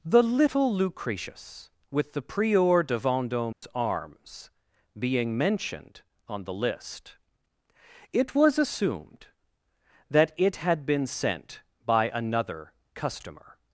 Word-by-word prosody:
The 235 +9 +7
little 270 +1 +3
Lucretius 170 - -5 0.2
with 145 +1 -2
the 145 - -4
Prior 190 - +4
de 130 -8 -2
Vendôme's 120 -2 -2
arms - - -5 0.5
being 120 -1 -1
mentioned 200 - -2 0.3
on 100 -2 -8
the 95 - -7
list, 115 +6 -5 0.9
it 255 +1 +1
was 295 0 +6
assumed 195 - -2 0.8
that 155 +2 +5
it 190 +1 +3
had 165 -5 -1
been 145 -2 +2
sent 125 - -4 0.2
by 115 -1 +3
another 115 -9 -4 0.2
customer. - - -8
145 Hz, 110 wpm, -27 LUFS, -, 0.9 s, The